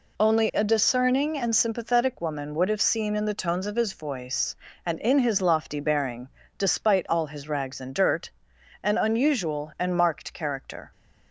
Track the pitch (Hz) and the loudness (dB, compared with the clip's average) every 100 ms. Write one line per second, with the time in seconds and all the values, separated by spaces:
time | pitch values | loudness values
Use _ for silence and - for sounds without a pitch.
0 | _ _ 220 220 220 180 208 220 - 254 | _ _ 4 4 2 0 2 2 2 2
1 | 254 262 294 311 233 226 233 226 226 240 | 2 2 0 0 0 0 0 -4 2 2
2 | 254 - 165 151 147 151 185 208 - 226 | 2 -2 -4 -4 -4 0 0 0 -2 -2
3 | 214 208 214 208 175 180 196 208 220 - | -2 0 -2 -2 -2 -2 -2 -2 -4 -4
4 | 151 131 127 - - - - - - 165 | -6 -6 -6 -6 -6 -8 -20 -8 -6 -2
5 | 220 277 240 190 180 160 - 147 147 147 | 2 2 2 2 2 2 0 -2 0 0
6 | 135 120 127 - - _ 185 - 220 190 | 0 -6 -12 -18 -20 _ -2 0 2 2
7 | - 170 151 147 143 147 135 - 131 139 | 2 0 0 -6 -4 -4 -4 -6 -6 2
8 | 180 160 - _ _ _ - - 202 208 | 2 2 -4 _ _ _ -20 -6 -2 0
9 | 214 226 285 254 175 147 151 - 180 175 | 2 2 2 0 -2 -4 -6 -4 -2 2
10 | 175 - - - 151 135 - - - _ | 2 0 -12 -6 -6 -4 -8 -12 -12 _
11 | _ _ _ | _ _ _